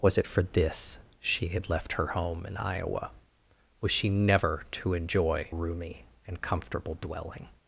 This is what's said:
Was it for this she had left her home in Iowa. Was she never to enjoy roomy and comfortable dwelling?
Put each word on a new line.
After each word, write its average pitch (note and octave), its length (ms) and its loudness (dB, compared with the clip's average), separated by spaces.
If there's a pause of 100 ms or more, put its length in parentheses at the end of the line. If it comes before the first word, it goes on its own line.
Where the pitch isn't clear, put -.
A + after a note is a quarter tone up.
Was G2 160 8
it - 80 2
for - 160 2
this - 580 2 (200)
she - 300 -2
had - 200 -4
left D#2+ 240 -2
her D#2+ 140 0
home E2+ 400 -4
in F#2+ 100 -10
Iowa. F#2 540 -4 (720)
Was G#2 100 0
she - 180 2
never G2 640 4
to - 240 -2
enjoy E2 540 0
roomy E2+ 560 -6 (200)
and F2+ 140 -10
comfortable - 600 -4
dwelling? D#2+ 480 -10 (180)